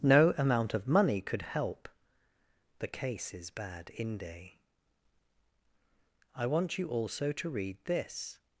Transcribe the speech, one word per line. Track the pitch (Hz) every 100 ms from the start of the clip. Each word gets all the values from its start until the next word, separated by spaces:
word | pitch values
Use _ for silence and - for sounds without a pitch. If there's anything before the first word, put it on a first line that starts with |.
No | 139 139 165 175
amount | 139 117 110
of | 107 113
money | 175 185 101
could | - 104
help. | - 156 110 - - _ _ _ _ _ _ _ _ _
The | 107
case | - 131 107 -
is | 92 85
bad | - 101 87 85
inde. | - 113 104 87 85 90 _ _ _ _ _ _ _ _ _ _ _ _ _ _ _ _ _ _
I | 135 123
want | 156 180 -
you | 180
also | 117 110 - 143
to | 147 170
read | 123 98 95
this. | - 175 - - - - _ _